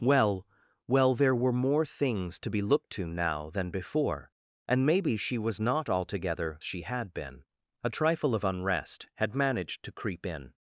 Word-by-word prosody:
Well, 110 -7 +4 0.4
well, 130 +1 +6
there 130 0 +4
were 125 +1 +2
more 135 +5 +3
things 105 - -2
to - - -4
be 105 -2 0
looked 140 +9 +2
to 95 - -4
now 80 -2 -2
than 90 0 -2
before, 90 -1 -2 0.4
and 130 +1 +4
maybe 160 - +4
she 120 +3 -1
was 110 -1 -2
not 125 +7 +1
altogether 90 -4 -1
she 90 - -2
had 115 -2 -5
been; 70 -3 -9 0.4
a - - 0
trifle 155 -5 +2
of 105 - -1
unrest 95 -2 -1
had 110 +2 -1
managed 135 - 0
to - - -8
creep 90 - -6
in. 70 -8 -7
110 Hz, 175 wpm, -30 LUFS, 90-130 Hz, 0.4 s, well